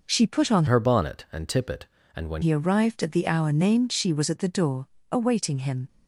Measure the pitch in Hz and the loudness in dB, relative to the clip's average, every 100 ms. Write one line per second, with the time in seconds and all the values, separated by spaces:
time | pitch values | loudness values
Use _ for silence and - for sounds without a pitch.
0 | - - 226 - 302 202 147 123 117 120 | -4 2 2 2 2 4 4 4 4 2
1 | 73 - - 80 80 131 - 69 - _ | 2 -8 -12 -10 -2 -2 -2 -10 -12 _
2 | _ - 82 113 165 151 170 202 226 - | _ -10 -6 -2 0 0 0 2 0 -2
3 | 170 175 - 165 156 147 190 226 247 - | -2 -2 0 0 0 2 2 2 0 -2
4 | 190 147 151 160 190 196 156 131 135 - | -2 0 -2 -2 -4 0 -2 -2 -8 -20
5 | _ 247 233 233 - 139 135 127 127 _ | _ -2 0 -2 -2 -4 -4 -4 -8 _